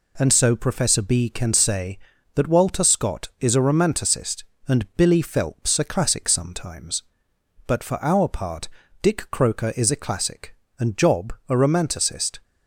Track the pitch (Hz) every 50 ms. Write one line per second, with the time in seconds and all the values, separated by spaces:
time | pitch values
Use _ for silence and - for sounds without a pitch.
0 | _ _ _ - 135 135 - - 131 117 117 - - 127 - - 127 120 - 117
1 | 104 95 127 123 120 113 _ - 123 113 110 - - - 104 95 90 92 98 -
2 | - - _ _ _ _ _ 139 139 160 165 175 185 185 - - 175 - - -
3 | - 104 80 - - - _ _ - 120 110 131 127 139 147 160 175 170 135 -
4 | - - - - - - - - - _ _ _ - - 131 120 104 - _ -
5 | 175 175 170 170 156 - - 131 92 76 - _ _ - - - 147 - - 196
6 | 165 - - - - - - - 82 87 87 - - 95 80 71 - 80 - -
7 | _ _ _ _ _ _ _ _ _ _ _ - - - 123 113 - - 135 -
8 | - 147 180 202 180 - - - 101 87 82 78 - - - - _ _ - -
9 | - - 220 - - _ - - 131 117 107 - 113 113 - 127 117 131 147 -
10 | - - 104 110 - - - _ - - - _ _ _ _ - 120 117 101 -
11 | 165 170 120 87 98 113 - - _ - 131 123 135 143 160 175 170 143 - -
12 | - - - - - - - - _ _ _ _ _